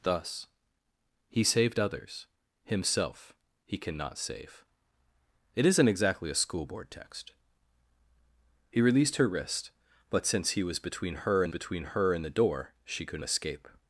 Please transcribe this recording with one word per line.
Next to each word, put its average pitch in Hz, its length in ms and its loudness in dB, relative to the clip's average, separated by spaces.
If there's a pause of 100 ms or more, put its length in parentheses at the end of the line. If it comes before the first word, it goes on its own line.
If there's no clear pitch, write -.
Thus. - 440 -2 (800)
"He 113 140 2
saved 117 360 4
others, - 480 -4 (360)
himself - 720 -2 (300)
he 101 120 -6
cannot 76 400 -6
save." - 480 -10 (880)
It 123 100 2
isn't 180 220 6
exactly 95 420 2
a 71 60 -4
school 82 300 -2
board 95 240 -12
text." - 440 -16 (1400)
He 117 120 2
released 127 360 4
her 131 100 6
wrist, 87 440 -4 (380)
but 98 160 0
since - 260 0
he 101 120 0
was 87 160 -2
between 85 360 -6
her 95 280 2
and 87 120 0
between 87 360 -6
her 95 280 0
and 82 120 -2
the 78 60 -6
door, 78 440 0 (100)
she - 220 -8
could 78 180 -8
escape. - 440 -6 (220)